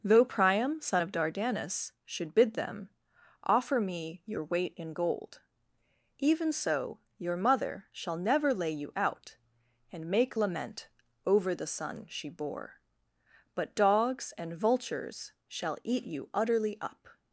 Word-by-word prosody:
Though 220 +4 +9
Priam 235 +8 +3
son 180 - +2
of 170 +1 -2
Dardanus 195 +6 -1
should 165 -2 -6
bid 225 0 +7
them 205 -3 -5 0.5
offer 250 +2 +4
me 175 -4 -5
your 215 -7 -4
weight 175 +3 -1
in 165 -2 -8
gold, 175 - -3 0.8
even 315 +2 +3
so 305 0 -1 0.2
your 175 -1 -2
mother 235 0 +2
shall 170 -2 -5
never 270 - +3
lay 175 -9 -1
you 145 -2 -6
out - - -2 0.5
and 165 +3 -9
make 240 +5 +3
lament 205 -7 -2 0.4
over 190 -2 +4
the - - -6
son - - -5
she - - -6
bore, - - -8 0.7
but - - -4
dogs 220 +5 +4
and 170 0 -7
vultures 235 +6 -1
shall - - -4
eat 245 +1 0
you 145 -3 -7
utterly 215 -1 +2
up." - - -9
205 Hz, 140 wpm, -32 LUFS, 175-240 Hz, 0.8 s, Though